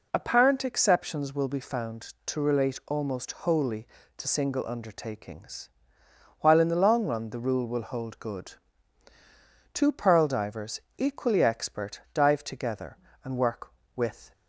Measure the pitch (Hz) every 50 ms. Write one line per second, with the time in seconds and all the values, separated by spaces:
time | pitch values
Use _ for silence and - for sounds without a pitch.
0 | _ _ - - - - - 240 247 269 277 262 - 254 - - - 214 180 -
1 | - - - 147 143 139 139 143 139 127 139 135 - - - 123 117 113 113 113
2 | - - - _ _ - - 156 143 147 143 143 135 135 131 - _ - 147 151
3 | 143 139 131 127 - - - - - 175 165 156 143 127 110 107 113 _ - -
4 | _ _ _ - - - - - 143 139 127 131 - - 123 120 113 113 - -
5 | - 117 107 104 - - 78 82 104 - - - - _ _ _ _ _ _ _
6 | _ _ _ _ _ _ _ _ - 156 160 165 165 165 170 170 185 208 233 240
7 | 220 160 120 110 113 110 113 120 117 131 131 127 123 113 120 120 110 - - 120
8 | 117 113 107 _ - 113 104 92 95 - - _ _ _ _ _ _ _ _ _
9 | _ - _ _ _ _ _ _ _ _ _ _ _ _ _ - 285 294 277 -
10 | - 202 175 165 156 143 135 113 104 104 107 113 104 110 - - _ _ _ -
11 | 262 285 - - - 240 220 185 139 117 113 - - - _ - 101 101 - -
12 | _ _ _ 156 143 143 147 143 - - - 127 - 120 107 - 92 73 - _
13 | _ _ _ _ _ 131 131 123 127 117 117 _ - - _ _ _ _ _ -
14 | 120 113 - - - - _ _ _